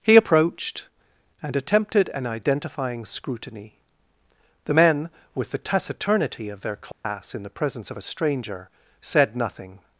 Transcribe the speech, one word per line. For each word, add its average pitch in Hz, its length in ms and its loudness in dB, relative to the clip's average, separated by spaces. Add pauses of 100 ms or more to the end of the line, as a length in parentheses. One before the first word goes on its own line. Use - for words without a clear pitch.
He 220 140 6
approached, 170 680 4 (580)
and 139 120 -6
attempted 202 540 2
an 131 160 -6
identifying 123 800 -2
scrutiny. 110 680 -10 (920)
The 151 80 -2
men, 156 380 4 (260)
with 123 160 -4
the 135 80 -4
taciturnity 185 920 -2
of 101 120 -12
their 107 160 -6
class - 580 -10
in 104 80 -8
the 101 60 -10
presence 131 420 -6
of 107 80 -10
a 101 40 -10
stranger, 110 680 -4 (300)
said 127 360 2
nothing. 98 440 -6 (200)